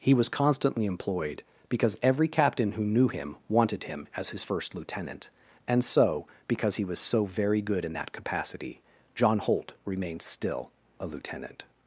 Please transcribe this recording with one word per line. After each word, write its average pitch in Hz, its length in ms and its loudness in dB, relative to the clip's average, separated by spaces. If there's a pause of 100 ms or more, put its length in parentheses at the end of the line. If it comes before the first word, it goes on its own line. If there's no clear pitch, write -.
He 135 140 6
was 120 140 4
constantly 135 580 2
employed, 85 560 -4 (260)
because 117 320 2
every 135 260 4
captain 131 440 2
who 107 120 -4
knew 110 240 4
him 73 300 -6 (100)
wanted 110 360 2
him 73 240 -10 (100)
as - 140 -2
his 90 120 0
first - 320 -4
lieutenant, 85 560 -10 (380)
and 123 160 2
so, 90 420 4 (220)
because 113 300 0
he 104 80 0
was 90 160 -2
so 110 240 2
very 104 360 0
good 101 220 -2
in 82 120 -6
that 78 180 -8
capacity, - 680 -6 (360)
John 110 240 4
Holt 98 340 -2 (120)
remained 92 360 -6
still 67 480 -4 (300)
a - 80 -6
lieutenant. - 580 -10 (200)